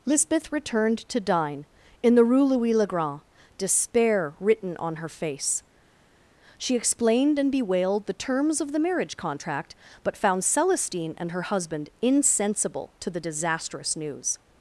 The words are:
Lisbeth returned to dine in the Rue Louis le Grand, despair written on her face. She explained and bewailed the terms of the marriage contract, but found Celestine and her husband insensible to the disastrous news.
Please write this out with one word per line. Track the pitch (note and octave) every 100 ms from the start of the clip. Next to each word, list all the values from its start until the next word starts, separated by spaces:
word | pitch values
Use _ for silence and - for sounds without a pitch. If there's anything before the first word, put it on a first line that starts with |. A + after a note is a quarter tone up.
Lisbeth | - D4 - D#4+ -
returned | D4+ - A3+ A3 A3+ -
to | B3
dine | G3 F3 D3+ C#3+ D3+ _ - -
in | A#3
the | A#3+
Rue | A#3 C4
Louis | C#4 C4 A#3
le | A3
Grand, | G3+ F3+ D#3 C#3+ _ _ - -
despair | F#3+ - - A#3 A3+ G3+ D3+ D#3
written | G3 A3 F#3 E3
on | E3 D#3+
her | E3
face. | - D#3+ C#3 - - _ _ _ _ _ _ _ _ - -
She | -
explained | B3 - - A3+ A#3 C#4+ C#4+
and | C#4
bewailed | C4 G#3 F#3 F#3 G#3 G3+
the |
terms | F#3+ - C4 D4+ D4+
of | D4
the | D4+
marriage | E4 F4 E3+
contract, | - E3+ C#3+ - C#3+ - - - -
but | - -
found | G#3 F#3
Celestine | - D4 F4+ F#4 - F3+ D#3+ D3+
and | E3+
her | F3
husband | F3 G3+ E3 D#3 D3+ _
insensible | A#3+ C#4 - - G#3 G#3+ F#3 C3+ - _
to | -
the | E3+
disastrous | E3 D3+ E3+ D#3+ - D3 -
news. | D#3+ D3+ B2 - - _ _